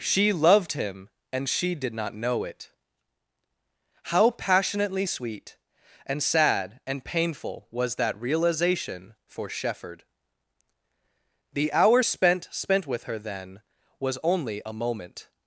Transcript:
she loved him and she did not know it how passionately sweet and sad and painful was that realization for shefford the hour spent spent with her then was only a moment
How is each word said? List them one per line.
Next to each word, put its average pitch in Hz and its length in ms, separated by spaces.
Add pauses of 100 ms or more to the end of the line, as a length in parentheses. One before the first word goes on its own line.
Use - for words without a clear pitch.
she 208 300
loved 175 380
him 98 380 (220)
and 131 160
she 180 280
did 127 180
not 110 220
know 117 280
it - 280 (1300)
how 208 260
passionately 190 760
sweet 117 540 (500)
and 143 160
sad 117 640
and 135 160
painful 156 680
was 123 280
that 110 220
realization 147 960 (120)
for 104 220
shefford 90 560 (1500)
the 143 220
hour 220 300
spent 180 500
spent 190 340
with 127 180
her 113 140
then 98 440 (360)
was 131 240
only 147 420
a 113 80
moment 110 580 (160)